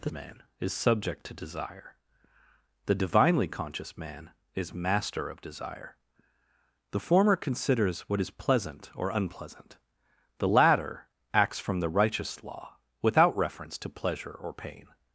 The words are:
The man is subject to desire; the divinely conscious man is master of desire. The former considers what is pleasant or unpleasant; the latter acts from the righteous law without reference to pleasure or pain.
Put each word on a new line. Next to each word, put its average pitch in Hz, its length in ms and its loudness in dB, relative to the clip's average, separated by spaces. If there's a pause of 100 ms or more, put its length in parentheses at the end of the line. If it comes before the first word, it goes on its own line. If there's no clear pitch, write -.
The - 100 -4
man 76 320 -14 (160)
is 95 140 -2
subject - 520 0
to - 80 -12
desire; - 600 -10 (880)
the 101 80 4
divinely 107 540 4
conscious - 500 -8
man 78 320 -10 (240)
is 87 220 -6
master 90 520 0
of - 140 -12
desire. - 560 -12 (920)
The 101 80 -2
former 196 360 6
considers 117 680 0
what 101 200 -2
is - 80 -2
pleasant 95 640 -2
or 92 160 -4
unpleasant; - 680 -6 (580)
the 98 100 0
latter 113 600 4 (240)
acts 104 260 4
from 92 220 -2
the 85 80 0
righteous 101 560 0
law - 320 -12 (240)
without 156 340 6
reference 80 440 -4
to - 100 -8
pleasure 80 460 -4
or 85 180 -8
pain. - 360 -12 (260)